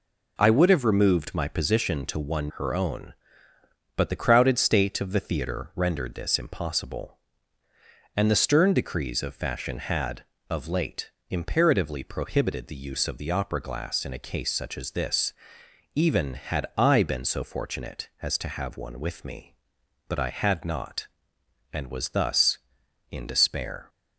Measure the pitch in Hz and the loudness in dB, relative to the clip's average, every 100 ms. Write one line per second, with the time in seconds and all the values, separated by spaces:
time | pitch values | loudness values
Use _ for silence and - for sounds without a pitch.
0 | _ _ _ - 107 117 180 170 120 101 | _ _ _ 2 4 6 6 6 4 6
1 | 101 87 - 85 73 - 76 110 - 76 | 6 4 2 -2 0 0 2 2 2 -2
2 | 67 78 73 78 73 - 67 78 95 113 | -2 -4 -2 -2 -2 -4 -2 0 0 -2
3 | - - _ _ _ _ _ _ _ - | -10 -18 _ _ _ _ _ _ _ -2
4 | 92 90 - 120 127 127 - 104 98 - | 0 0 6 8 6 2 2 4 2 -2
5 | 95 95 - 80 62 58 - - 90 73 | -2 -2 -2 -2 -2 -6 -6 -2 -2 0
6 | 62 55 55 - - - 82 - 64 62 | -6 -6 -4 -4 -6 -6 -4 -4 -6 -8
7 | 50 _ _ _ _ _ _ _ - _ | -10 _ _ _ _ _ _ _ -20 _
8 | _ - 107 107 - 151 190 156 - 87 | _ 2 4 4 4 6 6 4 0 -4
9 | 65 60 69 - 73 60 - 62 - 82 | -2 -4 -6 -4 -4 -4 -6 -6 -4 -2
10 | 64 64 _ _ _ 80 71 90 71 - | -2 -6 _ _ _ -6 -2 -2 -2 -8
11 | - _ _ 90 82 160 170 107 76 73 | -14 _ _ -4 0 4 4 4 0 -4
12 | - - 73 - - 64 60 71 69 67 | -6 -6 0 0 0 -2 -8 -8 -6 -4
13 | - 65 73 90 98 73 67 58 55 - | -4 -4 -2 -2 0 -4 -4 -6 -6 -6
14 | 69 64 - 78 - - - - - - | -6 -8 -6 -4 -4 -6 -6 -8 -6 -4
15 | 78 - - _ - - - _ _ 143 | -2 -2 -4 _ -20 -20 -20 _ _ 2
16 | 165 107 71 64 - 80 - - 127 131 | 4 2 0 -6 -4 -4 -2 2 4 4
17 | 80 64 65 69 - - - - 57 - | 4 0 -2 -4 -4 -6 -6 -6 -8 -10
18 | - _ 76 - 73 - 65 - 58 60 | -16 _ -4 -4 -4 -4 -6 -6 -10 -4
19 | 80 - 67 57 - _ _ _ _ _ | -4 -4 -10 -10 -14 _ _ _ _ _
20 | _ 85 64 - 104 92 85 76 50 - | _ -2 -2 0 0 0 -2 -4 -6 -10
21 | - _ _ _ _ _ _ 82 65 64 | -12 _ _ _ _ _ _ -8 -6 -6
22 | - 101 67 - - - _ _ _ _ | -4 -2 0 2 0 -2 _ _ _ _
23 | _ 69 62 - - 71 57 50 - _ | _ -10 -6 0 0 0 -6 -10 -14 _
24 | _ | _